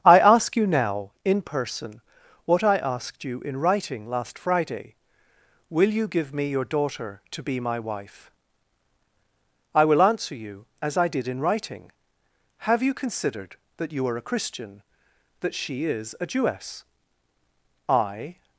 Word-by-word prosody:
I 175 Hz, -1 st, +13 dB
ask 215 Hz, +4 st, +8 dB
you 225 Hz, -2 st, +4 dB
now, 105 Hz, -, 0 dB
in 195 Hz, +1 st, +2 dB
person, 120 Hz, -6 st, -6 dB, 0.4 s
what 175 Hz, +4 st, +3 dB
I 205 Hz, -2 st, +6 dB
asked 130 Hz, -6 st, -5 dB
you 125 Hz, -3 st, -6 dB
in 140 Hz, -2 st, -6 dB
writing 145 Hz, -, 0 dB
last 120 Hz, -1 st, -5 dB
Friday, 180 Hz, -3 st, -2 dB, 0.7 s
will 185 Hz, +6 st, +4 dB
you 220 Hz, 0 st, 0 dB
give 160 Hz, -7 st, -2 dB
me 145 Hz, 0 st, -2 dB
your 135 Hz, -2 st, -1 dB
daughter 125 Hz, -10 st, -3 dB
to -, -, -8 dB
be 130 Hz, -3 st, -3 dB
my 120 Hz, -1 st, -3 dB
wife?" 105 Hz, -4 st, -10 dB, 1.4 s
"I 155 Hz, 0 st, +8 dB
will 155 Hz, +1 st, +6 dB
answer 200 Hz, -3 st, +4 dB
you 105 Hz, -4 st, -12 dB, 0.2 s
as 150 Hz, +2 st, -3 dB
I 175 Hz, -1 st, +5 dB
did 135 Hz, -7 st, -4 dB
in 130 Hz, 0 st, -4 dB
writing. 205 Hz, +9 st, -2 dB, 0.7 s
Have 230 Hz, +2 st, +3 dB
you 265 Hz, 0 st, +1 dB
considered 110 Hz, -, -4 dB, 0.2 s
that 165 Hz, -2 st, -6 dB
you 130 Hz, -3 st, -2 dB
are 120 Hz, -, -2 dB
a 120 Hz, -, -7 dB
Christian; 115 Hz, -, -5 dB, 0.6 s
that -, -, -2 dB
she 135 Hz, +3 st, -4 dB
is 110 Hz, -8 st, -4 dB
a 175 Hz, -, -4 dB
Jewess?" 255 Hz, +1 st, -3 dB, 1.0 s
"I 110 Hz, -, 0 dB
145 Hz, 150 wpm, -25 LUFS, 120-180 Hz, 1.4 s, I